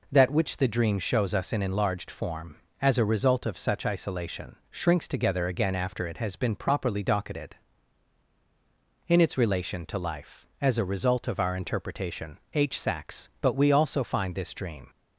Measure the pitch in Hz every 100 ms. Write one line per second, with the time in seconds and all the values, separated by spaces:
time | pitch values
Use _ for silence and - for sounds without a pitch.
0 | _ 139 131 147 156 - 127 110 113 101
1 | - 120 98 95 - 107 98 95 101 87
2 | - - 95 80 85 - _ _ 139 123
3 | 107 110 131 127 - 92 - 104 117 101
4 | - 90 87 - 80 - _ - - 175
5 | - 123 104 90 87 87 98 95 92 -
6 | 87 82 110 - 120 104 - 143 123 104
7 | 98 104 - 95 78 - _ _ _ _
8 | _ _ _ _ _ _ _ _ _ _
9 | - 170 165 - 113 95 90 92 85 98
10 | 85 78 - - _ _ 139 113 92 95
11 | 123 123 - 95 92 92 90 101 - -
12 | 90 - 78 76 _ 151 147 - 120 82
13 | - - - _ 135 120 143 143 156 147
14 | 120 117 92 90 87 - 90 78 64 _
15 | _